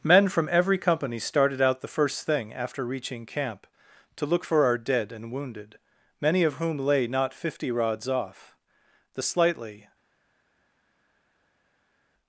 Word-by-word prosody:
"Men 190 +5 +8
from 165 -4 0
every 180 +3 +4
company 150 -10 0
started 140 +2 +2
out 130 0 +3
the - - -10
first 145 -3 0
thing 140 -9 -1
after 125 +2 -5
reaching 125 -2 -6
camp 125 -9 -5 0.5
to - - -3
look 175 +4 +1
for 155 -2 +4
our 120 -1 +3
dead 120 -2 -1
and 115 0 -11
wounded, 115 -6 -9 0.4
many 160 +5 +3
of 155 -5 +2
whom 165 0 -3
lay 135 -1 +2
not 130 +2 -1
fifty 165 -5 -5
rods 115 -1 -1
off. 130 -1 -4 0.6
The - - -6
slightly 115 -12 0
135 Hz, 140 wpm, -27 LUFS, 120-160 Hz, 0.6 s, Men